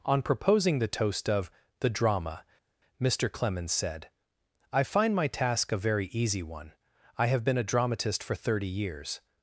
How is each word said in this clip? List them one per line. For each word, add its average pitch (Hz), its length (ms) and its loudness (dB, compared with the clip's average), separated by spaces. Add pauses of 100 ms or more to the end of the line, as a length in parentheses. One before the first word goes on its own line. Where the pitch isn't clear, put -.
On 139 200 2
proposing 170 560 2
the 117 80 2
toast - 420 -2
of 101 220 0 (280)
"The 127 100 2
Drama" 98 540 0 (540)
Mister 127 300 0
Clemens 90 440 -2
said: 80 360 -4 (640)
I 135 100 2
find 214 320 2
my 170 140 2
task 123 420 0
a 110 60 0
very 104 300 0
easy 107 360 0
one. 78 300 -10 (460)
I 117 80 2
have 123 180 2
been 127 140 2
a 120 60 0
dramatist 117 600 0
for - 100 -4
thirty 101 340 -2
years. 92 520 -6 (240)